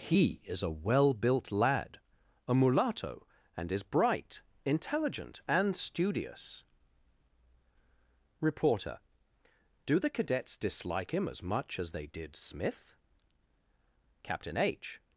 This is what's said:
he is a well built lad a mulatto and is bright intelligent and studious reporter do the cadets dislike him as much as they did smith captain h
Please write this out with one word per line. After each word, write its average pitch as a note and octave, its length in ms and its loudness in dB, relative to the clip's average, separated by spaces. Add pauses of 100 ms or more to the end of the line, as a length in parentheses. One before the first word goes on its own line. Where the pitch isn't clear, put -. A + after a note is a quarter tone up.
he E3 420 2
is F2+ 200 -4
a F#2 60 0
well A#2 440 4
built A#2+ 380 2
lad A2 480 0 (480)
a B2 80 4
mulatto B2+ 720 2 (280)
and E2+ 160 -4
is G2 120 0
bright - 580 0 (240)
intelligent D#3+ 800 -2
and F#3 280 2
studious - 880 -4 (1800)
reporter D3 580 2 (840)
do D3 140 4
the D4 100 0
cadets - 480 -2
dislike F#2 540 -2
him D#3+ 160 -2
as - 140 -10
much G2 380 -4
as E2+ 100 -4
they D#2 160 -8
did D2+ 300 -10
smith - 580 -6 (1300)
captain E2 340 -4
h - 440 -4 (160)